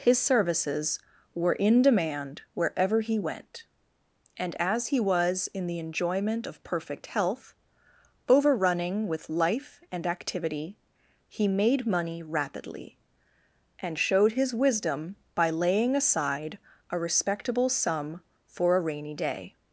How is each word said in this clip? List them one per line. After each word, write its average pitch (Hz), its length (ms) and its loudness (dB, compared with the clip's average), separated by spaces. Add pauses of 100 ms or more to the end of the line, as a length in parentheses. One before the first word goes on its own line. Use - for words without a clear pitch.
His 247 140 6
services 165 800 0 (380)
were 170 180 0
in 226 300 4
demand 156 580 2 (140)
wherever 190 460 0
he 220 180 -2
went, - 460 -8 (680)
and 180 200 -4
as 208 320 -2
he 269 120 0
was 185 540 2
in 185 140 -4
the 170 100 -4
enjoyment 185 720 -2
of - 180 -12
perfect - 440 -6
health, 202 460 -2 (760)
overrunning 202 800 4
with 160 200 -4
life 170 520 0 (100)
and 175 160 -4
activity, 165 680 -4 (500)
he 208 220 0
made 214 360 2
money 170 380 -2
rapidly - 760 -6 (840)
and 165 180 -6
showed 208 340 4
his 254 220 0
wisdom 196 600 0 (180)
by 165 160 2
laying 196 460 2
aside 151 600 -2 (320)
a 180 60 -4
respectable 208 720 0
sum 160 520 -4 (260)
for 175 300 2
a 185 40 2
rainy 151 340 -4
day. 151 420 -6 (160)